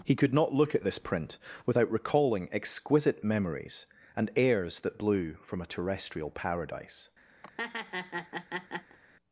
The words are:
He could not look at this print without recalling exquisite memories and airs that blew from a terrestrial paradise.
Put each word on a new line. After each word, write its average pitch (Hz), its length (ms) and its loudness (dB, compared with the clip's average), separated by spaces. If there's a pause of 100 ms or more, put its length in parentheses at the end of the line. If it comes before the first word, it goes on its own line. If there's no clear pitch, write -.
He 139 120 4
could 135 180 2
not 151 200 4
look 147 200 4
at - 100 2
this 95 140 0
print - 400 -4 (300)
without 120 240 4
recalling 113 600 2
exquisite - 720 2
memories 101 640 -2 (300)
and 110 200 0
airs 113 440 2
that - 200 -4
blew 98 440 0
from 90 200 -6
a 85 40 -6
terrestrial 87 640 -4
paradise. - 800 -6 (2250)